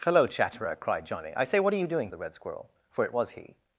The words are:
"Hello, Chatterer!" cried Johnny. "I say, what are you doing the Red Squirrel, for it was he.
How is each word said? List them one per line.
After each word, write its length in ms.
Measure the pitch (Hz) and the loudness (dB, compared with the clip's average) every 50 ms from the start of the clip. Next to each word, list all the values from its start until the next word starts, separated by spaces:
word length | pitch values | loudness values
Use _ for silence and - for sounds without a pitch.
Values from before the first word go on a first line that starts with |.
| - | 2
"Hello, 220 | 170 175 170 135 | 6 6 6 6
Chatterer!" 500 | 117 - - 107 - - - - 82 80 | 6 2 0 0 0 0 -6 -4 -4 -4
cried 280 | - - 113 98 82 78 | -4 -2 -2 -2 -2 -2
Johnny. 260 | - 110 85 78 78 - | -6 -8 -6 -6 -6 -2
"I 80 | - 131 | -2 0
say, 160 | - - 202 | 2 2 4
what 160 | 190 202 208 | 4 4 2
are 60 | 202 | 2
you 40 | 180 | -2
doing 240 | 160 165 160 117 | 0 -2 -2 -2
the 100 | 95 92 | -4 -6
Red 180 | 85 90 80 - | -8 -8 -8 -8
Squirrel, 360 | - - 85 80 - - _ _ _ _ _ | -10 -10 -10 -10 -10 -12 _ _ _ _ _
for 120 | _ - 113 | _ 0 0
it 100 | - 117 | 2 2
was 180 | 120 113 - | -2 -2 -2
he. 260 | - 90 - - - _ _ _ _ | -4 -14 -16 -18 -20 _ _ _ _